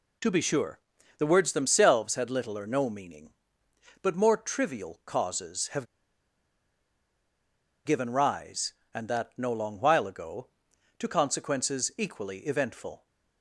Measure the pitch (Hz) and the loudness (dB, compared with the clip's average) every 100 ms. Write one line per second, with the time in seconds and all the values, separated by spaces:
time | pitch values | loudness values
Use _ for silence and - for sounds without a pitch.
0 | _ _ 226 170 - 151 87 - _ _ | _ _ 0 0 2 0 0 -8 _ _
1 | _ _ 151 185 170 151 135 - 202 120 | _ _ 4 6 4 -2 2 6 8 6
2 | 104 - 120 131 113 104 101 135 131 104 | 2 -4 -2 -4 -4 -8 -2 0 0 -4
3 | 92 76 78 _ _ _ _ _ - _ | -12 -18 -20 _ _ _ _ _ -20 _
4 | - 170 220 214 - - 247 123 85 82 | -2 4 4 4 0 -2 -2 -4 -10 -12
5 | - 135 92 - 85 90 - 147 120 _ | -4 -2 0 -4 -6 -6 -4 -4 -6 _
6 | _ _ _ _ _ _ _ _ _ _ | _ _ _ _ _ _ _ _ _ _
7 | _ _ _ _ _ _ _ _ - 139 | _ _ _ _ _ _ _ _ -2 -2
8 | 120 127 139 92 76 - - _ _ 117 | 0 2 2 0 -8 -8 -8 _ _ -10
9 | 110 120 - - 123 113 107 104 135 160 | -2 -4 -4 -4 -4 -2 -4 0 4 4
10 | 101 92 82 95 - _ _ _ _ _ | 2 -8 -10 -10 -12 _ _ _ _ _
11 | 233 175 143 - - 135 - 135 - - | -2 0 2 -2 -2 -2 -2 -2 -4 -4
12 | - - 98 95 147 139 123 - 92 76 | -6 -6 -8 -6 -2 -2 -2 -4 -12 -12
13 | _ _ _ _ | _ _ _ _